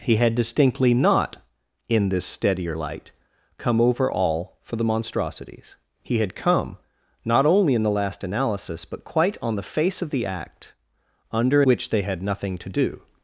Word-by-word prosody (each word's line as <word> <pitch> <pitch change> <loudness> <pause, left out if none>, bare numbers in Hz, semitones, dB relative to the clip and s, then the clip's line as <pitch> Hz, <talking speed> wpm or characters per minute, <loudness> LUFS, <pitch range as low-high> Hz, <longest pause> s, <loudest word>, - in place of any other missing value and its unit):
He 115 -4 +3
had 115 +1 +3
distinctly 120 +1 +3
not, 130 - +3 0.5
in 110 -4 +2
this 90 -1 -1
steadier 90 -3 -1
light, 80 -2 -7 0.5
come 115 -1 +1
over 125 +2 +3
all 85 0 -2
for 115 - -7
the 115 - -1
monstrosities; 110 0 -4 0.3
he 120 -2 -1
had 105 -4 -1
come, - - 0 0.5
not 120 +5 +4
only 170 -4 +5
in 115 - +1
the 110 - +1
last 100 -1 -2
analysis 100 -5 -2
but - - -11
quite 170 +6 +1
on 115 -2 -2
the 100 - -6
face 180 +5 0
of 175 -4 -4
the 130 -5 -1
act, 95 -6 -8 0.6
under 130 +6 +3
which 125 -2 +2
they 105 - +2
had 95 -2 -4
nothing 100 -2 -3
to - - -11
do. - - -2
115 Hz, 170 wpm, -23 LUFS, 95-125 Hz, 0.6 s, only